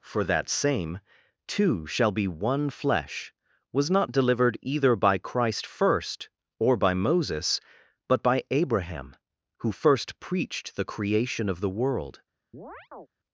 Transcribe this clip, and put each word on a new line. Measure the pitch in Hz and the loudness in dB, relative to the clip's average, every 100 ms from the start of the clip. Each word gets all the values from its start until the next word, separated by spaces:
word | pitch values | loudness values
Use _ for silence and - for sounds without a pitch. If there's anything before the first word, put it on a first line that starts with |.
For | - 110 | -2 -2
that | 92 85 78 | 2 0 0
same, | - 143 127 82 95 _ _ _ _ - | -2 0 0 -2 -6 _ _ _ _ -8
two | - 202 95 76 | 0 2 2 -4
shall | - 113 | 0 2
be | 98 98 | 2 -2
one | 80 107 139 147 | -2 -2 0 -2
flesh, | - 143 101 69 - - _ _ _ _ | -2 0 0 -2 -12 -14 _ _ _ _
was | 131 147 | -2 2
not | 190 185 | 0 2
delivered | 135 127 120 123 104 | 2 2 4 2 2
either | 127 147 135 110 | -4 2 2 4
by | 98 98 | 2 2
Christ | - 123 117 - | -2 0 0 -2
first, | - - 196 101 - - - _ _ _ | -10 0 2 2 -2 -12 -14 _ _ _
or | 113 117 | 2 4
by | 95 | 4
Moses, | 92 107 175 110 78 - - _ - _ _ - | 4 2 2 0 -2 -2 -4 _ -20 _ _ -2
but | 127 | 2
by | 127 127 - | 2 0 0
Abraham, | 135 160 107 85 78 69 69 _ _ _ _ | -2 2 0 -2 -10 -12 -18 _ _ _ _
who | 117 | -6
first | - 156 131 - - | 2 2 2 -2 -14
preached | - 185 - - - - | -6 -4 -4 -8 -10 -6
the | |
creation | 98 - 104 107 120 - 104 | -6 -4 0 0 0 -2 -4
of | 87 | -2
the | 98 | -2
world. | 98 131 117 69 - _ _ _ - 240 480 - 571 302 _ _ | -2 -2 -2 -6 -12 _ _ _ -18 -16 -18 -18 -20 -20 _ _